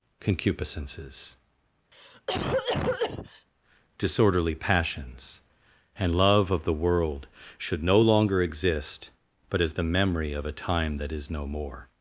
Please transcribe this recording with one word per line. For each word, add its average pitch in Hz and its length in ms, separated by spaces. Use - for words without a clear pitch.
Concupiscences, - 1160
disorderly 90 560
passions, - 880
and 87 180
love 98 340
of 85 140
the 85 100
world 80 540
should 80 260
no 92 160
longer 107 420
exist 80 680
but 92 100
as 80 140
the 90 100
memory 85 480
of 71 140
a 76 60
time 80 460
that 71 140
is 76 180
no 76 160
more. 71 420